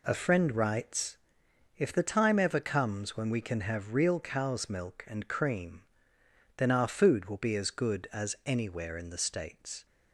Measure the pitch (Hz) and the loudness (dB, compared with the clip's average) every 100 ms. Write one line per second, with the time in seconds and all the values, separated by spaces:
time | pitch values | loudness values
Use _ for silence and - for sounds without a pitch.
0 | - 113 - 180 165 113 107 107 - - | -2 -2 4 4 4 2 2 0 -2 -6
1 | - - _ _ _ _ _ - 143 - | -6 -10 _ _ _ _ _ -6 -2 0
2 | 170 214 220 208 185 151 - 147 120 101 | 2 4 4 6 4 2 2 2 2 -2
3 | 101 - 110 117 - 117 101 110 98 123 | -6 -4 -2 -2 -2 -2 -2 -4 -2 2
4 | 175 175 - 135 135 120 - 92 87 - | 2 0 -2 -2 -2 -2 -4 -6 -6 -12
5 | - 110 - - 151 107 85 85 _ _ | -8 -8 -6 -2 0 -2 -6 -14 _ _
6 | _ _ _ _ _ - 127 127 120 - | _ _ _ _ _ -2 2 4 2 6
7 | 202 117 90 101 120 107 95 - 120 98 | 6 6 -2 -4 -2 -2 -4 -2 -2 -2
8 | - 107 104 - - 123 107 85 82 82 | -4 -6 -6 -6 -2 -2 -2 -6 -8 -8
9 | 87 87 - - 80 - - - _ _ | -8 -4 -4 -4 -10 -12 -14 -14 _ _
10 | _ | _